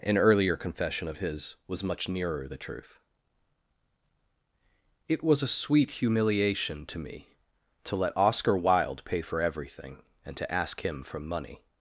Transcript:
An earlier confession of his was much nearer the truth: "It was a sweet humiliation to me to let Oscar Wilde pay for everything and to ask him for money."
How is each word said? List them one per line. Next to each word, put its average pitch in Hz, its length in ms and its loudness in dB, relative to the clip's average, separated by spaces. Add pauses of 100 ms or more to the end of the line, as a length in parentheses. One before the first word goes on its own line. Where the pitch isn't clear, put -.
An 101 140 2
earlier 98 400 6
confession 85 500 -4
of 78 120 -8
his 76 360 -6 (120)
was 92 160 -4
much 92 260 -4
nearer 87 380 -4
the 65 120 -10
truth: - 440 -12 (2000)
"It 160 160 0
was 147 180 6
a - 140 4
sweet - 420 2
humiliation 104 880 2
to - 140 -8
me 67 280 -12 (560)
to - 140 -4
let 92 200 0
Oscar 104 380 4
Wilde 90 480 2
pay 85 180 -4
for 82 200 -4
everything 78 600 -6 (220)
and 78 140 -10
to - 140 -6
ask 87 300 -2
him 78 200 -4
for 73 180 -10
money." 76 420 -8 (200)